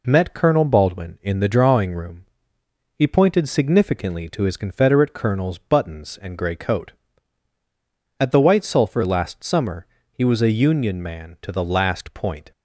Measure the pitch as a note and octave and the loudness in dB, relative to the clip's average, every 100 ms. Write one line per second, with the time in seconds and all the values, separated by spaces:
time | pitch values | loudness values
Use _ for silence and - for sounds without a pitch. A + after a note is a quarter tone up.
0 | - C#3+ F3+ - E3 D#3+ D#3 A#2 F#2+ F2+ | 4 2 2 0 2 2 4 4 4 0
1 | E2+ - G2+ F#2+ G2+ A#2+ C3 B2 F#2+ E2+ | -12 -8 -4 -2 2 2 4 2 0 -6
2 | E2+ F2 - _ _ _ _ _ _ _ | -10 -14 -20 _ _ _ _ _ _ _
3 | D3 - F#3+ F3+ D3 - C#3 F#3 G3 C3 | 0 4 2 2 -2 -2 2 2 2 -2
4 | F#2+ E2+ E2 - G2 - G2 - C3 C#3+ | -4 -6 -10 -2 -4 -2 -10 0 4 4
5 | D3 - A2+ G2 F#2 F2+ _ D3 F2 D#2 | 2 -2 -4 -2 -4 -8 _ 0 0 -12
6 | D2 - G2 F2 F2 E2+ - G#2 - _ | -16 -14 -14 -6 -6 -4 -4 -4 -4 _
7 | _ _ _ _ _ _ _ _ _ _ | _ _ _ _ _ _ _ _ _ _
8 | _ _ C3 C#3+ D3 G3+ - C#3+ G#2+ B2 | _ _ 0 4 4 2 0 0 0 -2
9 | F#2 F2+ F2 - - F3 A2+ E2+ - _ | -2 -2 -4 -10 -4 -2 -2 -8 -16 _
10 | _ - B2 A2+ A2+ A2 C#3+ D#3+ A2+ F2+ | _ -2 0 2 2 2 2 2 -2 -4
11 | E2+ E2 E2 E2 - F#2+ F2 F#2 F#2+ E2+ | -8 -10 -14 -14 -8 -6 -2 0 0 -4
12 | - - G2+ - - _ | -10 -8 -6 -6 -14 _